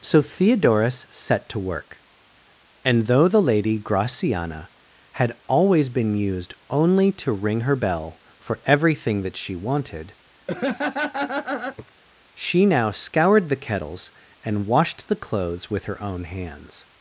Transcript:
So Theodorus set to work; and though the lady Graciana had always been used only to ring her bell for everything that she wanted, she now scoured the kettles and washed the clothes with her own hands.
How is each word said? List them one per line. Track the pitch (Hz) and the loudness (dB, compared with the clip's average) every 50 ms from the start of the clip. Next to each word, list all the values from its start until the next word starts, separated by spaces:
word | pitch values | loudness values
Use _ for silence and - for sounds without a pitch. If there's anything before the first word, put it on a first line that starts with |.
| - | -2
So | - - 156 | 4 4 4
Theodorus | 139 - - - 180 214 254 214 156 127 110 107 110 123 127 - - - | 4 2 -2 2 4 4 4 4 4 4 4 4 2 2 0 -4 -12 -14
set | - - - - 120 101 - - | -12 -12 -2 -2 -2 -2 -2 -6
to | - 110 | -8 -6
work; | 95 92 85 76 - _ - - _ _ _ _ _ _ _ _ _ _ _ _ _ _ _ _ _ | -4 -4 -4 -6 -8 _ -20 -20 _ _ _ _ _ _ _ _ _ _ _ _ _ _ _ _ _
and | 131 123 117 110 | 2 2 2 4
though | 113 123 131 160 | 4 4 4 4
the | 185 190 220 | 6 4 4
lady | 190 139 110 107 98 110 110 | 4 4 2 2 2 0 -2
Graciana | 107 101 - 107 95 104 120 - - - 135 107 87 85 82 78 78 80 - _ _ _ _ _ _ _ _ - | -2 0 0 0 0 0 -2 -4 -4 -2 -2 -2 -2 -4 -6 -8 -10 -12 -16 _ _ _ _ _ _ _ _ -2
had | - 127 113 - _ _ | -2 -2 -2 -2 _ _
always | - 127 151 185 202 190 160 143 127 | 0 2 4 4 4 4 4 2 2
been | 120 127 113 107 104 | 0 -2 0 0 0
used | 104 104 98 95 92 90 - - _ _ _ | 0 0 -2 -2 -4 -6 -10 -16 _ _ _
only | 131 147 160 175 185 190 190 196 | 0 2 2 4 4 4 4 2
to | 196 - - 139 110 | 0 -2 -4 -4 -2
ring | 95 101 107 107 117 | 0 0 0 0 0
her | 117 135 143 | 0 0 0
bell | 127 117 98 87 80 80 80 82 _ _ - _ | 0 0 -2 -2 -2 -4 -8 -12 _ _ -20 _
for | _ - - 113 - _ | _ -6 -6 -6 -4 _
everything | - 143 143 160 165 151 - - 120 107 101 95 | 2 2 4 4 2 0 2 -2 -2 -2 0 -2
that | 95 - | -4 -6
she | - - - 95 | -8 -8 -8 -8
wanted, | 87 95 117 139 147 135 - - 80 80 90 - _ _ _ _ _ _ - 175 - - 277 220 - 294 294 285 277 302 294 - 269 277 - 262 - - 254 277 214 240 262 254 - - _ _ _ _ _ _ _ _ _ _ | -6 -4 -4 -4 -4 -4 -6 -12 -12 -14 -14 -18 _ _ _ _ _ _ -10 -6 -4 -4 -4 -4 -4 -6 -6 -4 -4 -6 -4 -4 -6 -6 -4 -6 -8 -6 -6 -8 -6 -8 -10 -12 -12 -20 _ _ _ _ _ _ _ _ _ _
she | - - - - 175 196 | -10 -6 0 2 4 4
now | 208 170 127 113 107 | 4 4 2 2 0
scoured | 98 - - - - 160 160 190 208 214 180 147 | -2 -4 -10 -2 0 2 4 6 4 4 4 2
the | 139 | -6
kettles | 127 - - 110 92 78 76 87 90 - - _ - - _ _ _ - | -6 -4 -4 -4 -4 -4 -6 -8 -10 -12 -12 _ -20 -20 _ _ _ -6
and | 117 104 104 101 | -4 -2 -2 0
washed | 101 117 143 165 - - - - - | 2 2 2 2 0 -4 -14 -6 -6
the | 208 | -6
clothes | - - - - 101 90 85 87 87 - - | -6 -4 -6 -4 -2 -2 -4 -6 -8 -6 -6
with | 104 95 - | -6 -6 -4
her | - 101 - | -6 -8 -8
own | 104 101 92 90 87 | -6 -8 -6 -8 -8
hands. | 80 92 95 90 82 78 73 78 87 - - - _ _ _ | -8 -8 -10 -10 -10 -12 -16 -18 -20 -20 -20 -20 _ _ _